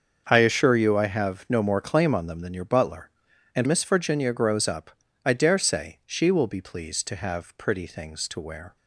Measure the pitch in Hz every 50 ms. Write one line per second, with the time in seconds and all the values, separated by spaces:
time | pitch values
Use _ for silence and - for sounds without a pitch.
0 | _ _ _ _ _ - 127 117 117 113 - - - 135 123 117 110 107 104 101
1 | 104 101 95 110 101 98 92 95 - - 123 113 104 101 101 98 - - - 156
2 | 170 160 123 90 85 82 82 82 85 90 90 90 92 - 123 127 123 - - 87
3 | - _ _ _ _ _ _ _ _ _ _ - - 135 165 - - - 196 185
4 | 170 - 151 147 135 123 120 120 120 107 107 107 - - 85 78 _ - _ _
5 | _ _ _ _ _ 131 127 123 151 160 190 190 - - - 78 73 82 - _
6 | _ _ - - 160 175 190 170 127 101 - 95 - - - 90 82 80 - -
7 | - - 104 90 - 95 87 87 85 - _ - - - 104 92 87 - - -
8 | 80 78 80 - - - - 95 78 80 78 76 82 90 _ _ _